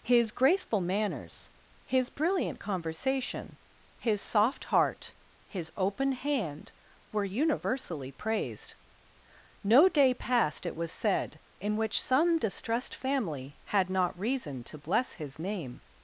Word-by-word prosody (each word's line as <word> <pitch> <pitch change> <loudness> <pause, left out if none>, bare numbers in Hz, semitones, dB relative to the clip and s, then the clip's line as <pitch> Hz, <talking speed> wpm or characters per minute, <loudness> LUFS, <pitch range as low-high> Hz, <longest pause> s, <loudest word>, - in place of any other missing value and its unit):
His 235 -2 +4
graceful 265 - +3
manners, 195 +4 -3 0.3
his 255 -1 +1
brilliant 345 +5 0
conversation, 200 +8 -2 0.4
his 215 -4 0
soft 220 +4 +2
heart, - - +1 0.3
his 170 -5 -6
open 205 +8 +1
hand, 250 - -3 0.4
were 210 -1 0
universally 200 - -1
praised. 220 +10 -3 0.9
No 255 - +7
day 275 -6 +5
passed, 240 -10 +1
it 170 - -3
was 165 0 -3
said, 190 -7 0 0.2
in 210 +2 -1
which 220 0 +2
some 330 +6 +4
distressed 230 -1 -2
family 165 - -2
had 190 -3 +2
not 185 -2 +1
reason 190 - -2
to 155 - -8
bless 170 - 0
his 150 -4 -8
name. 165 -7 -5
210 Hz, 125 wpm, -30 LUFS, 175-260 Hz, 0.9 s, No